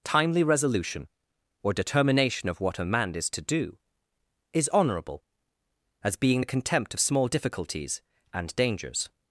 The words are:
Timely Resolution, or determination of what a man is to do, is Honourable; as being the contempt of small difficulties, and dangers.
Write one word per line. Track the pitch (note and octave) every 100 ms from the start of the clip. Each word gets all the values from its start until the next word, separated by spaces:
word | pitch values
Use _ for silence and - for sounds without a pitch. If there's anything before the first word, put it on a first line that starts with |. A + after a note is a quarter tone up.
Timely | - D3+ D#3+ E3+
Resolution, | D#3 A#3 C#3 G#2+ E2+ - C#2 _ _ _ _ _
or | G2+
determination | - - C#3+ C#3 C3+ C3 - F#2
of | E2+
what | F#2+ -
a |
man | F2 A2+ G2+
is | E2 -
to | -
do, | D#2 D#3+ A2 - _ _ _ _ _ _ _
is | E3 D3+
Honourable; | G3+ D#3 F2 - C#2+ _ _ _ _ _ _ _ _
as | G#2
being | - C3 B2+
the | B2
contempt | C3+ - D#3+ G#2+
of | -
small | - C#3 B2+
difficulties, | - C3 - E2+ D#2 C#2 - _ _ _
and | F#2 E2+ -
dangers. | B2 G2+ C2 - - _ _